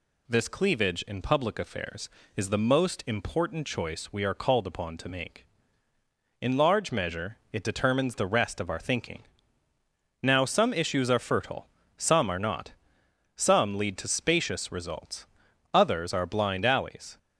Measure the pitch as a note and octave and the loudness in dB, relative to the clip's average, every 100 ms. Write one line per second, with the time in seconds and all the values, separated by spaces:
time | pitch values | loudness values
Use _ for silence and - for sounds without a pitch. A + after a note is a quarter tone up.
0 | _ _ - A#2 - - G3 C3 G2 F2 | _ _ 0 0 0 0 0 4 2 0
1 | - G2+ - D3+ A2+ - F2 - - - | -6 -8 0 2 2 -4 -6 -6 -8 -10
2 | - - - - F#2+ G#2 A2+ C#3+ F3+ - | -14 -16 -10 -6 0 2 6 4 4 -2
3 | - G#2+ - D#3+ E3+ D#3+ C#3+ - E2 E2 | -6 -6 -2 -2 -2 -4 -6 -4 -4 -6
4 | - G#2 G2+ F#2+ - B2+ F#2 - E2+ E2 | -8 -4 -2 0 2 2 2 -6 -8 -8
5 | - F2+ - - _ _ _ _ _ _ | -10 -10 -10 -14 _ _ _ _ _ _
6 | _ _ _ _ B2+ C3 D#3 G#3 F#3 A#2 | _ _ _ _ -2 2 4 2 0 -2
7 | F2 E2+ F2+ - _ G#2+ A2 - C3 C3 | -2 -4 -8 -10 _ -4 -4 0 0 2
8 | C3 - F#2+ A#2 A2 - E2+ E2 - B2 | -2 -2 0 2 0 -4 -6 -6 -2 -2
9 | - - - _ _ _ _ _ _ _ | -2 -18 -18 _ _ _ _ _ _ _
10 | _ _ B2+ C3+ C3 - A#3 F#3 D#3 C#3+ | _ _ 2 4 4 4 2 2 0 0
11 | B2 B2 - A2+ - - - _ _ _ | 2 2 2 -2 -2 -10 -12 _ _ _
12 | - D#3+ A2 F2+ G#2+ D#2+ - - _ _ | 2 4 2 -2 -2 -4 -10 -20 _ _
13 | _ _ _ - - F#3+ G#2+ G2+ G#2 F#2 | _ _ _ -2 4 4 4 0 -2 -4
14 | - - - E3 - F#2 - F#2 E2+ D#2 | -6 -2 0 0 0 -6 -6 -8 -6 -8
15 | - - - _ _ _ _ F3 F#3 E2+ | -10 -16 -16 _ _ _ _ 4 4 2
16 | E2+ F#2+ F2 G#2+ G2+ F#2+ A2 C3 E2 - | 0 -2 -2 0 0 2 2 2 0 -12
17 | - - _ | -18 -18 _